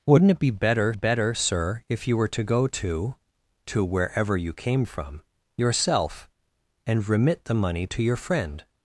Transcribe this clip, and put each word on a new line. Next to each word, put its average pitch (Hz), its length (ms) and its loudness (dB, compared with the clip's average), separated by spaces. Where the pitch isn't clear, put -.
Wouldn't 170 240 8
it 175 80 0
be 139 100 2
better 110 460 0
better, 113 460 -2
sir, 90 520 -2
if - 200 -4
you 117 100 2
were 110 120 2
to - 140 -4
go 120 240 2
to 92 480 -4
to 104 180 0
wherever 95 540 0
you 85 160 -4
came 127 320 -2
from 73 340 -10
yourself, 120 760 -2
and 110 200 0
remit 113 380 2
the 117 100 -2
money 90 320 0
to - 160 -4
your 120 140 0
friend? 98 480 -4